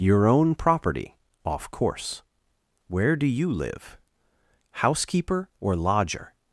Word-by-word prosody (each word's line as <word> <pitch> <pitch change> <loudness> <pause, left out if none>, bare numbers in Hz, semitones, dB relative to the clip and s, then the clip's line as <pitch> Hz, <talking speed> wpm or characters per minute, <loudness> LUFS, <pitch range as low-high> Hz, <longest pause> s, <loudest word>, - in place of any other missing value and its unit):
Your 100 +2 +5
own 155 +7 +6
property, 165 0 0 0.3
off - - -5
course? - - -3 0.6
Where 100 - +2
do 145 -1 +1
you 145 +7 0
live? - - -6 0.7
Housekeeper 185 +4 0
or 100 -2 0
lodger 95 +1 -1
140 Hz, 110 wpm, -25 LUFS, 100-165 Hz, 0.7 s, own